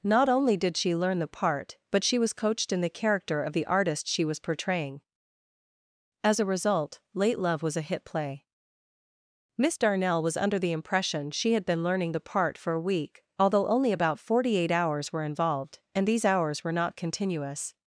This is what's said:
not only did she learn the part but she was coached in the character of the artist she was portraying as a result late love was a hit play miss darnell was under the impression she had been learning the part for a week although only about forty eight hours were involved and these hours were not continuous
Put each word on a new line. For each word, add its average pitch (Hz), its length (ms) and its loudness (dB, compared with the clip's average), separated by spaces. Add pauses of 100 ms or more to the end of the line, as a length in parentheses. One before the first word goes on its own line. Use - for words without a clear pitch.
not 233 260 4
only 254 280 4
did 175 200 0
she 175 180 0
learn 180 240 0
the 156 80 -2
part - 500 -4 (140)
but 202 120 2
she - 140 0
was 226 160 0
coached - 380 -2
in 180 100 0
the 175 80 0
character 180 540 -2
of 147 100 -4
the 160 140 -2
artist 180 400 0
she - 180 0
was 151 140 -2
portraying 156 640 -4 (1200)
as 214 160 4
a 220 60 2
result 190 560 0 (120)
late 208 240 2
love 175 240 0
was 160 160 -2
a 156 80 -4
hit 170 180 -6
play 143 420 -6 (1120)
miss 294 180 2
darnell 185 460 2
was 165 140 -2
under 202 200 0
the 175 140 0
impression 160 580 -2
she 226 240 -2
had 214 140 0
been 165 160 0
learning 175 300 0
the 160 140 -6
part 180 300 -2
for - 160 -4
a 165 140 -2
week 175 360 -4 (160)
although 196 280 4
only 247 240 4
about 170 280 2
forty 240 240 0
eight 190 240 2
hours 165 420 0
were 160 120 -2
involved 151 560 -2 (160)
and 196 120 2
these 226 160 2
hours 175 400 2
were 170 140 -2
not 170 180 -2
continuous 165 800 -4 (220)